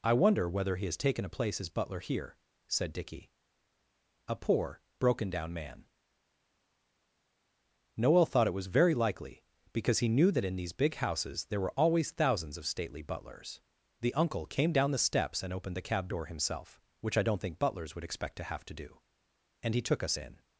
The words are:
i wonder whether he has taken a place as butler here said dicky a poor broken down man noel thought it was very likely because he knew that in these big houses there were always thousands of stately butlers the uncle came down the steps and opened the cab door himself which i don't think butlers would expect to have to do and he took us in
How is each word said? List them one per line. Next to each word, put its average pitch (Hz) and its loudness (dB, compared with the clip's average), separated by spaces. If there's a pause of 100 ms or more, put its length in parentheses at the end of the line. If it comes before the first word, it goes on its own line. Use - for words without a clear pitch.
i 113 4
wonder 123 4
whether 95 0
he 95 -2
has 85 -2
taken 127 0
a 90 -8
place 110 -2
as 87 -6
butler 95 -2
here 87 -4 (300)
said 85 -2
dicky - -8 (960)
a 117 -2
poor 113 0 (160)
broken 123 2
down 85 -4
man 80 -8 (2000)
noel 151 6
thought 113 4
it 90 0
was 95 -4
very 156 4
likely 110 -2 (280)
because 113 2
he 120 2
knew 143 6
that 131 0
in 92 -2
these 90 -4
big 151 2
houses 85 -4
there 101 -2
were 95 0
always 165 2
thousands 87 -2
of 80 -10
stately 78 -6
butlers - -10 (400)
the 120 0
uncle 113 0
came 160 0
down 139 2
the 104 0
steps - 0
and 90 -4
opened 92 -6
the 92 -4
cab 95 -2
door 87 -4
himself 78 -6 (220)
which 113 0
i 104 4
don't 104 2
think 87 -6
butlers 85 -2
would 82 -6
expect - -8
to 87 -8
have 80 -6
to - -12
do 76 -12 (600)
and 113 0
he 120 2
took - -2
us 85 -2
in 69 -12 (220)